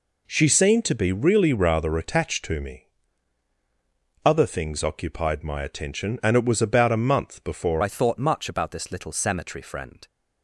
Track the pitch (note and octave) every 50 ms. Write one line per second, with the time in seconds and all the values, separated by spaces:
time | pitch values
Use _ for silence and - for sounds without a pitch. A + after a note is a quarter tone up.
0 | _ _ _ _ _ _ - - D#3 D3 - - F#3 G3+ A3+ A#3 - - D3 A2+
1 | G2 F2+ F#2 G2+ B2 F3 G#3 G#3+ F#3 D#3 C3 G2+ F2+ E2 D#2+ D#2+ D#2+ D#2+ D#2 D#2+
2 | - - - E3 D#3+ - - - - - E2 D2+ C#2 C2+ B1+ - _ _ _ _
3 | _ _ _ _ _ _ _ _ _ _ _ _ _ _ _ _ _ _ _ _
4 | _ _ _ _ _ D3 D#3 D#3+ D3+ - - F2+ D#2+ D#2 D2+ C#2+ - D2+ - -
5 | - E2 - - E2+ D#2+ D#2 C#2 - D2+ D2 C#2+ C#2+ C#2 - - D#2 C#2+ C#2 -
6 | - G2 A#2 - - A2 A#2 B2 A#2 B2 A#2 - A#2 G#2 - B2 A#2+ A#2 A#2 G#2+
7 | A2+ C3 C#3 B2+ - _ - - _ E2+ D#2+ - - F2 D#2+ D#2+ F2+ G2+ - -
8 | B2+ A#2 A#2 - C3 D#3 C#3+ - - - F2+ F2+ E2 D#2 - E2 - - F2+ F2
9 | - D#2+ D#2 - - G#2+ F#2+ E2+ - - - C#2+ - - - D2 C2+ A#1+ - -
10 | - _ _ _ _ _ _ _